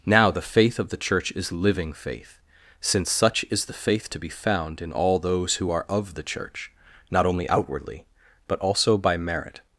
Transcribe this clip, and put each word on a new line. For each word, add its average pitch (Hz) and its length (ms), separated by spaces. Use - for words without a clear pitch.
Now 107 260
the 90 100
faith 113 380
of 98 100
the - 80
Church - 360
is - 180
living 87 420
faith; - 460
since - 320
such - 400
is 104 140
the - 80
faith - 360
to - 100
be 85 100
found 80 520
in 85 100
all 92 280
those 90 360
who 90 160
are 85 200
of 98 240
the - 80
Church - 500
not 90 160
only 90 240
outwardly 73 560
but - 120
also 98 380
by 92 180
merit. 85 440